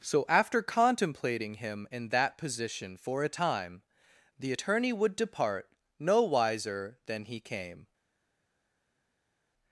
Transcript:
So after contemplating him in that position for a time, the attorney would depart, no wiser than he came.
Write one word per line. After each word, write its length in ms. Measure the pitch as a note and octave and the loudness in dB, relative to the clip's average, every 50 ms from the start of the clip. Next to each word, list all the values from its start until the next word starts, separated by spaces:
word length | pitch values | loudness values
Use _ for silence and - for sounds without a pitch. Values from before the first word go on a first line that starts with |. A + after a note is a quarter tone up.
| - | -2
So 220 | - - D3 C3+ | 2 2 2 4
after 360 | - D#3+ F#3 G#3+ - - A#3 G3+ | 6 6 6 6 6 0 0 0
contemplating 920 | - - A#3 A#3 B3+ B3 - G3+ E3 C3+ - - B2+ A#2+ A2 A2 G#2 G#2+ | 2 4 6 6 6 6 4 0 -2 0 -2 -2 -2 -2 -2 -4 -6 -6
him 320 | G2+ A#2+ G#2+ G#2 G#2 G#2 - | -6 -6 -6 -6 -6 -8 -8
in 180 | B2+ B2 A#2+ A2 | -8 -8 -4 0
that 280 | B2 B2 C3+ - - | 2 2 2 2 0
position 580 | - E3 D3 A#2 A2+ A#2 A2 - - G#2+ F#2+ F#2 | -6 -8 -8 -4 -4 -4 -6 -6 -8 -10 -10 -12
for 300 | - - B2+ B2+ C3+ D3 | -10 -8 -6 -4 -2 -2
a 40 | D3+ | -4
time, 540 | - - F3 E3 B2+ G#2 F#2 F2 F2+ F2+ _ _ _ _ _ _ _ _ _ _ _ - | -2 -2 -2 0 0 -2 -4 -8 -12 -16 _ _ _ _ _ _ _ _ _ _ _ -8
the 140 | B2+ C3+ | -4 -4
attorney 420 | B2+ - - G3 G#3 A3+ B3 B3+ A#3+ | -4 -4 -2 -2 0 0 0 -2 0
would 220 | G3 G#3+ A3 G3 | 0 0 0 2
depart, 560 | - A3+ G#3+ - - B2+ G#2+ G2 F#2+ - _ _ _ _ _ _ _ | -2 -4 -4 0 -2 0 0 0 -4 -8 _ _ _ _ _ _ _
no 220 | D3 E3+ G3+ A#3 | 0 4 4 4
wiser 800 | A3+ F#3+ C#3+ B2 A#2 A2+ A2+ G#2+ G2+ G#2+ G2+ G2 G2 G2+ B2 _ _ | 4 4 4 4 4 2 0 -2 -4 -4 -4 -4 -6 -8 -12 _ _
than 180 | - A2 G#2+ G#2+ | -8 -6 -6 -6
he 140 | G#2+ B2 A2 | -8 -10 -12
came. 480 | _ - A#2+ G2+ F2+ F2 F2 - - _ _ _ _ _ _ _ _ _ _ _ _ _ _ _ _ _ _ _ _ _ _ _ _ _ _ _ _ _ _ _ _ _ _ _ _ _ | _ -8 -8 -8 -8 -10 -12 -14 -18 _ _ _ _ _ _ _ _ _ _ _ _ _ _ _ _ _ _ _ _ _ _ _ _ _ _ _ _ _ _ _ _ _ _ _ _ _